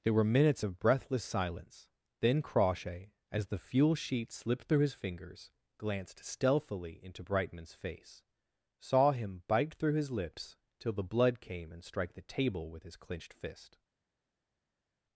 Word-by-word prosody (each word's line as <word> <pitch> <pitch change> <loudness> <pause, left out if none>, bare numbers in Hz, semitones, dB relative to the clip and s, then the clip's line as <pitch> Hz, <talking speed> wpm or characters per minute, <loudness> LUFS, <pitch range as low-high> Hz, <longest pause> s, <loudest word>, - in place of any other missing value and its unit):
There 115 - +3
were 110 +3 +5
minutes 150 -5 +5
of 95 -4 -4
breathless 130 -3 +3
silence. 90 -2 -5 0.3
Then 130 +7 +5
Crawshay, 90 -2 0 0.2
as 105 -2 -2
the 105 - -4
fuel 145 - +4
sheet 120 -5 -3
slipped 120 +3 -3
through 150 -3 +4
his 145 -2 +3
fingers, 90 -3 -10 0.2
glanced 100 -4 -6
stealthily 105 - 0
into 90 -1 -13
Brightman's 85 -3 -3
face, - - -11 0.6
saw 135 +2 +6
him 105 -9 -4
bite 145 +8 +3
through 155 -1 +1
his 150 -3 0
lips 90 -9 -6 0.2
till 115 - -3
the 100 -2 -4
blood 120 +4 +3
came 85 -2 -10
and 85 0 -15
strike 95 -2 -5
the - - -16
table 125 -12 -2
with 80 0 -14
his - - -16
clenched - - -11
fist. - - -13
105 Hz, 155 wpm, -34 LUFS, 90-130 Hz, 0.6 s, saw